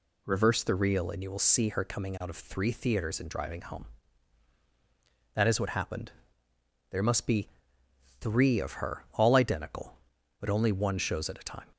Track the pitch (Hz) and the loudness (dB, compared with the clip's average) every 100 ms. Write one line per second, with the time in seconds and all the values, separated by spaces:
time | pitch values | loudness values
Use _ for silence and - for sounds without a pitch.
0 | _ _ - 98 110 - - 95 98 95 | _ _ -2 4 4 4 0 2 2 2
1 | 87 92 95 98 - - 110 - 95 - | 0 -4 -6 0 2 2 2 0 -4 -4
2 | 95 95 90 - - - 104 117 127 104 | -4 -4 -6 -8 -8 -2 -2 0 0 0
3 | 82 - 80 - 78 85 - - - - | -2 -6 -6 -6 -6 -8 -8 -10 -12 -18
4 | _ _ _ _ _ _ _ _ _ _ | _ _ _ _ _ _ _ _ _ _
5 | _ _ _ - 104 113 107 98 87 - | _ _ _ 2 4 4 0 -4 -4 -8
6 | - - _ _ _ _ _ _ _ 95 | -10 -16 _ _ _ _ _ _ _ -2
7 | 107 120 - 110 - _ _ _ _ _ | 0 0 0 0 -2 _ _ _ _ _
8 | _ _ 113 113 135 113 69 - - - | _ _ 0 4 4 2 -2 -6 -6 -8
9 | - - 110 131 127 78 76 - - - | -10 2 6 6 4 -2 -4 -10 -12 -16
10 | _ _ _ _ 101 104 113 95 98 95 | _ _ _ _ -2 2 2 2 0 0
11 | - 80 80 - - - - | -2 -4 -4 -8 -12 -14 -14